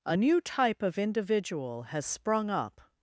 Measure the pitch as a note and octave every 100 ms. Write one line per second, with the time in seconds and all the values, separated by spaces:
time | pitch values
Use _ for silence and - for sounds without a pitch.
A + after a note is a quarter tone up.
0 | - E3+ B3+ F4 - - B3 G#3 F#3+ F#3
1 | G#3 A3 G3 G#3+ F3+ D#3+ B2+ A#2 A#2+ D#3
2 | - - - A3 G#3+ F#3 G#2+ - - _